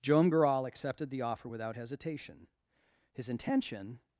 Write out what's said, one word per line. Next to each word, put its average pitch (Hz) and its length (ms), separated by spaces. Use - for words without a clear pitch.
Joam 156 300
Garral 139 360
accepted 135 440
the 131 120
offer 117 260
without 113 300
hesitation. 120 720
His 123 180
intention 120 720